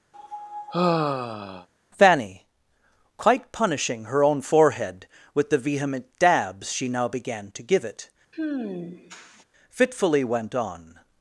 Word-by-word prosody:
Fanny, 155 - +5 0.7
quite 245 +4 +2
punishing 140 - -2
her 140 +5 +1
own 145 -1 +3
forehead 130 - +2 0.3
with 145 +1 0
the 150 - +4
vehement 140 -1 -4
dabs 110 - +2
she 130 - -3
now 125 -1 -2
began 115 -5 -8
to 105 - -12
give 190 +10 +1
it, 460 -1 -12 1.6
fitfully 200 - +1
went 120 -1 -4
on. 85 -8 -7
135 Hz, 100 wpm, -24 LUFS, 115-160 Hz, 1.6 s, Fanny